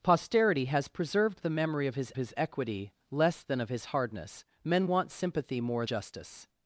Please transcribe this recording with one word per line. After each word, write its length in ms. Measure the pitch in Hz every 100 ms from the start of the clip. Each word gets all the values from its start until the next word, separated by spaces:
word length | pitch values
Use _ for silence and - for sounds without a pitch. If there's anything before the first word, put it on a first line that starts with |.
Posterity 600 | - 170 - 226 220 147
has 220 | 127 143 143
preserved 560 | - 160 202 214 185
the 60 | 165
memory 340 | 156 160 151
of 80 | 139
his 180 | 131 123
his 180 | - 120 -
equity 560 | 160 - 117 101 98 _ _
less 320 | 139 160 -
than 180 | - 131
of 100 | 113
his 160 | 123 -
hardness: 580 | 143 123 107 78 - - _
men 220 | 156 180 185
want 240 | 180 151
sympathy 500 | - 180 160 - 127
more 240 | 120 120
justice. 640 | 117 110 - 92 - - - _